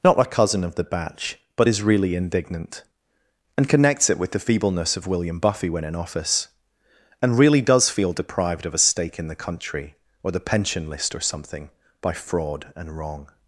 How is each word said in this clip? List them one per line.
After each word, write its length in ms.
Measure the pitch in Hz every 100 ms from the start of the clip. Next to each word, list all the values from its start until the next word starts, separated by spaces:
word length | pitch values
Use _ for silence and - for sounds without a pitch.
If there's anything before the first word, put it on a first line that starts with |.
Not 160 | 180 -
a 60 |
cousin 380 | 123 - 104 101
of 120 | 87
the 80 | -
batch 540 | 87 87 80 - - - _
but 140 | - 117
is 160 | 101
really 320 | 107 104 95
indignant, 720 | 87 90 92 85 85 82 - _ _ _ _ _ _ _ -
and 100 | 139
connects 420 | 147 143 147 -
it 80 | 87
with 140 | 90
the 80 | 101
feebleness 560 | - 110 101 90 82
of 120 | - 95
William 320 | 90 87 85
Buffy 300 | 104 98 90
when 140 | 82
in 120 | 78
office, 520 | 85 85 82 78 - - _ _ _ _ _ _ _
and 160 | 127 120
really 240 | 147 147
does 280 | 120 127 -
feel 240 | - 95
deprived 520 | 82 - - 87 85
of 80 | 85
a 60 | 80
stake 400 | - - 85 -
in 80 | 80
the 80 |
country 600 | 80 - 85 - 76 71 _ _ _
or 80 | 95
the 80 | 90
pension 500 | - 107 101 92 78
list 260 | 73 -
or 60 | -
something 480 | - 76 73 73 73 _ _ _
by 120 | 92
fraud 580 | 82 - 87 78 71 - -
and 200 | 82 80
wrong. 320 | 78 73 73 _